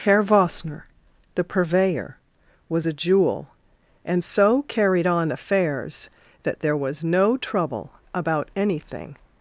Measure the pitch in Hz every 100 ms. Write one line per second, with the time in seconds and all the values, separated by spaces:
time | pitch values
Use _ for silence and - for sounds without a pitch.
0 | 208 202 202 208 175 - 160 147 - _
1 | _ _ _ - 175 196 165 180 190 143
2 | - - _ _ _ _ _ 165 160 151
3 | 170 196 156 101 147 _ _ _ _ _
4 | - 180 - - 202 254 285 - 202 180
5 | 175 175 160 131 - 196 170 139 113 -
6 | - _ _ _ 160 - 151 151 135 143
7 | 160 175 202 254 - 202 156 120 - -
8 | _ 180 165 156 - 196 208 180 - -
9 | - 139 _ _